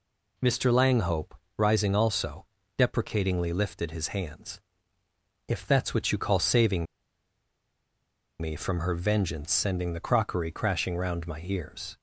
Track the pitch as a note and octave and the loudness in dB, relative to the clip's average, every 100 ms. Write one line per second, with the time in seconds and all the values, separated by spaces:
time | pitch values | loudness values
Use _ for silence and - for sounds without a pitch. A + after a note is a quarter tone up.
0 | _ _ _ _ B2+ - B2+ A#2+ C3 B2+ | _ _ _ _ 0 2 2 4 4 4
1 | F#2 D#2+ - - _ - G#2+ A2 G2+ G2+ | 2 -2 -4 -16 _ 0 2 4 2 2
2 | A2+ - D2 D2+ - _ _ - B2 - | 2 0 -4 -8 -18 _ _ 0 0 0
3 | - G#2+ F#2+ F2+ E2+ F2 G2+ - E2 D#2+ | -2 0 0 0 0 0 -2 -4 -6 -4
4 | - G2+ E2 D2+ - - _ _ _ _ | -4 -4 -6 -10 -14 -16 _ _ _ _
5 | _ _ _ _ - - - C#3 - A2+ | _ _ _ _ -6 -6 2 2 2 -2
6 | - G2+ - F#2+ - A#2+ A2+ F#2 E2 _ | 0 -2 2 2 4 4 4 2 -2 _
7 | _ _ _ _ _ _ _ _ _ _ | _ _ _ _ _ _ _ _ _ _
8 | _ _ _ - D#2+ D#2 - F2+ E2+ F2 | _ _ _ -6 -6 -4 -2 -2 0 0
9 | G2 G#2+ F2+ D#2+ D#2 - G2+ F2+ F2 E2 | 0 2 0 -4 -2 0 0 0 -2 -4
10 | - A#2+ G#2 F2+ E2 - G#2+ F2+ - F2 | 0 0 2 -2 -4 -2 -2 0 -2 -2
11 | F#2 F2 E2 D#2 F2 F#2+ D#2 - - - | -2 -2 -4 -8 -4 -4 -4 -12 -14 -12